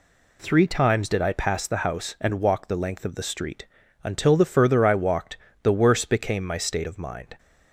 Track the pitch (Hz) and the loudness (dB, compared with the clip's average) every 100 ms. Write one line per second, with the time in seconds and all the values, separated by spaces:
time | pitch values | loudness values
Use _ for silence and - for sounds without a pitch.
0 | _ _ _ _ - 151 180 - 127 110 | _ _ _ _ 0 2 2 2 2 2
1 | 101 101 90 - - 95 - 101 90 85 | 0 0 0 -2 -2 -2 -4 -4 -4 -6
2 | - - 107 104 104 95 - 90 92 92 | -10 -6 -4 0 0 0 -2 -4 -4 -6
3 | 95 85 - - 76 - - _ _ _ | -8 -8 -10 -8 -8 -10 -18 _ _ _
4 | - 98 147 160 180 - 123 127 110 101 | -8 0 2 4 4 4 4 4 4 2
5 | 92 85 - - _ _ 110 101 120 117 | 0 -2 -6 -20 _ _ 0 4 4 4
6 | - 113 - 104 92 85 - 82 80 - | 0 -2 -2 -4 -4 -6 -4 -4 -6 -8
7 | 76 60 - - _ _ _ | -10 -12 -16 -20 _ _ _